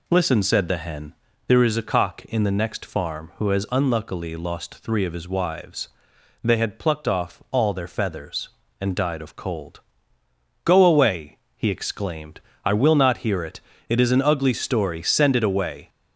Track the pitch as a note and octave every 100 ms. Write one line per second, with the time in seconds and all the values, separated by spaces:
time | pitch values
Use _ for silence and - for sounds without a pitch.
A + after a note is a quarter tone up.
0 | _ F3 E3+ A#2 F#2+ A2 F2 E2+ E2 D2+
1 | D2+ _ _ _ - B2+ A#2+ A2 A2 B2
2 | G2 - - A2+ G#2 G2 A2 - - G2+
3 | F2 D#2 E2+ - G#2 G2 G2+ B2+ C#3+ A#2
4 | - F2+ E2 E2 F2 E2+ - - - A2
5 | F#2 E2+ E2+ F#2+ F2 D#2+ D#2 - - _
6 | _ _ _ _ A2+ A2+ A2+ - D#3+ D3
7 | - F#2 F2 - _ C3 G#2+ F2+ F2 -
8 | G2 D#2 C#2+ - - _ _ _ G2 F#2
9 | F2 E2 D#2+ - G2 D#2+ D2 - _ _
10 | _ _ _ _ _ _ - F#3 F3+ D3+
11 | A#2+ F2+ D2+ _ _ _ G#2+ F#2 - -
12 | G2 D#2+ D#2 - _ _ G2 G#2 C#3+ D3+
13 | C3 A#2+ A#2 F#2+ D#2+ - _ _ _ A#2
14 | A#2+ B2+ C3+ D3+ C3+ B2 - A#2 G2 E2
15 | - - C#3+ B2 G#2+ F#2+ E2+ D2 D2+ _
16 | _